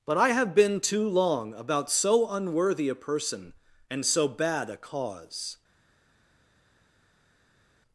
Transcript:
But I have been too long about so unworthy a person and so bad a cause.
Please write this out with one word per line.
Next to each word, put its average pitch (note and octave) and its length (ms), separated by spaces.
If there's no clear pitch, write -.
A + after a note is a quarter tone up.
But D3+ 120
I A#3+ 120
have A#3 260
been G3+ 240
too G#3+ 280
long E3 460
about C3 380
so A3 380
unworthy F3+ 600
a B2+ 60
person A#2+ 580
and C3 160
so D3+ 220
bad D3+ 420
a G2+ 60
cause. G2+ 800